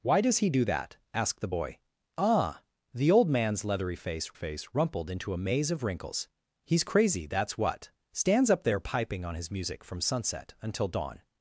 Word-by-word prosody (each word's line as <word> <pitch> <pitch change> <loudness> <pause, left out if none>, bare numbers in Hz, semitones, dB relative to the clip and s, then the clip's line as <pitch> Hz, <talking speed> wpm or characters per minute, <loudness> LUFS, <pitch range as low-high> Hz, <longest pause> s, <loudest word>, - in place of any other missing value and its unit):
"Why 195 - +5
does 240 +1 +4
he 205 - +3
do 130 -6 +3
that?" 105 - -3 0.2
asked - - 0
the - - -3
boy. - - -4 0.4
"Ah?" - - +2 0.3
The 140 +8 +4
old 230 -1 +8
man's 110 -7 +1
leathery 95 -4 -2
face 80 -3 -5
face 75 -1 -8
rumpled 130 - -1
into 95 +2 -5
a - - -3
maze 130 - 0
of 165 -7 -3
wrinkles. 95 -7 -4 0.3
"He's 170 0 +3
crazy, 200 - +3
that's - - -2
what. - - -2 0.2
Stands 220 +5 +4
up 185 -1 +4
there 100 - +2
piping 110 -6 -3
on 85 - -6
his 85 0 -7
music 95 -2 -5
from 90 - -10
sunset 115 +5 -1
until - - -3
dawn." - - -6
110 Hz, 190 wpm, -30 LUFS, -, 0.4 s, old